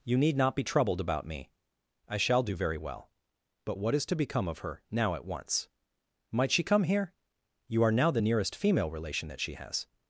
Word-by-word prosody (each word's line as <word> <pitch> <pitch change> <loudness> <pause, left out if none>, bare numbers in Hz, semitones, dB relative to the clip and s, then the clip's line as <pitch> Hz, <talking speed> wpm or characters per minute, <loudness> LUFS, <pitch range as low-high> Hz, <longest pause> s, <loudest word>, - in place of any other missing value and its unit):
"You 125 -2 +1
need 150 +3 +4
not 130 -1 +3
be 135 - 0
troubled 120 - +2
about 80 -6 -2
me. 75 -4 -9 0.6
I 105 - -3
shall 125 +5 +4
do 105 -5 -3
very 80 -2 -2
well. 75 - -10 0.5
But - - -4
what 110 +4 -1
is 145 - +1
to 185 - 0
become 140 - -1
of 80 - -5
her, - - -8
now 110 -5 +1
at 70 - -10
once? - - -2 0.6
Might 130 +4 +1
she 170 - +5
come 205 -1 +4
here? 195 +1 0 0.5
You 115 0 +3
are 110 - +5
now 130 +9 +5
the 115 -7 +1
nearest 110 -2 +1
female 190 - +2
relation 80 -2 -5
that - - -12
she - - -2
has." - - -5
115 Hz, 215 wpm, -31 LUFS, 90-145 Hz, 0.6 s, she